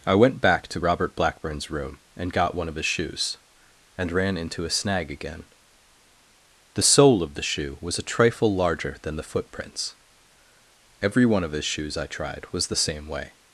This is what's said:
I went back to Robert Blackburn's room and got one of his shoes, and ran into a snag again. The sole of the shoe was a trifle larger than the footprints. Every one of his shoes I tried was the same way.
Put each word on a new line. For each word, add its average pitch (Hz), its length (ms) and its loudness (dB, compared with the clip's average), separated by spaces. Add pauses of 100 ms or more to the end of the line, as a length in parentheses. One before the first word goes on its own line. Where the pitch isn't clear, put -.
I 95 120 4
went 127 260 6
back 87 280 4
to - 100 -6
Robert 85 400 0
Blackburn's 78 540 -2
room 69 280 -8 (160)
and 90 180 -6
got 90 220 0
one 85 140 -4
of 78 60 -8
his 78 100 -6
shoes, - 540 -4 (580)
and 87 160 -4
ran 95 240 0
into 82 280 -6
a 80 60 -6
snag 92 400 -2
again. 78 340 -10 (1300)
The - 80 0
sole 131 420 8
of 73 120 -6
the - 80 -6
shoe 71 360 -4
was 87 180 -4
a - 60 -6
trifle 117 500 2
larger 85 500 0
than 78 120 -6
the 78 80 -6
footprints. - 720 -8 (1040)
Every 104 240 4
one 104 200 4
of 76 80 -6
his 76 120 -4
shoes 76 320 -4
I 73 100 -4
tried - 440 -8
was 90 160 -2
the - 80 -4
same 76 320 -2
way. 76 280 -8 (200)